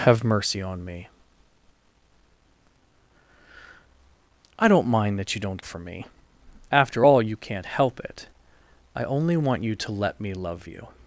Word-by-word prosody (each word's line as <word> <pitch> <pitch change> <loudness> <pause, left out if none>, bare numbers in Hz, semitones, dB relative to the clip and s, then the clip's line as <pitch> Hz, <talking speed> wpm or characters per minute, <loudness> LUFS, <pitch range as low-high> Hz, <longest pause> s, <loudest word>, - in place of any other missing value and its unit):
Have 120 -2 +6
mercy 105 -3 0
on 95 -1 -9
me. 90 0 -14 3.5
I 225 - +5
don't 180 - +5
mind 105 -4 +1
that 95 +2 -3
you 110 - -8
don't 95 -3 -7
for - - -12
me. 85 0 -14 0.7
After 135 -3 +5
all 140 -3 +9
you 110 0 -5
can't 100 -5 -9
help - - 0
it. - - -15 0.7
I - - -4
only 155 +6 0
want 135 -7 0
you 110 -1 -3
to 105 +2 -6
let 100 0 -4
me 100 -2 -6
love 85 -2 -9
you." - - -17
105 Hz, 145 wpm, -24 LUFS, 95-125 Hz, 3.5 s, all